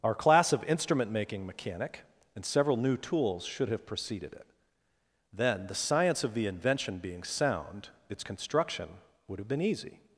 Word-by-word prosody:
Our 110 -1 +2
class 160 +7 +7
of 150 - +2
instrument 155 -7 +1
making 105 -2 -4
mechanic 90 - -8 0.3
and - - -12
several 145 -2 +3
new 130 +2 +2
tools 105 - -1
should - - -2
have - - -3
preceded - - -6
it; - - -19 0.8
then, 105 -3 0
the 95 - -9
science 160 +7 +3
of 135 -6 -1
the 115 -2 -1
invention 130 +3 -1
being 90 -1 -10
sound, 100 0 -2 0.2
its - - -8
construction - - -2 0.4
would 95 0 -10
have 100 +3 -10
been 140 +3 -1
easy. 205 +1 -2
120 Hz, 165 wpm, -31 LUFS, 100-150 Hz, 0.8 s, class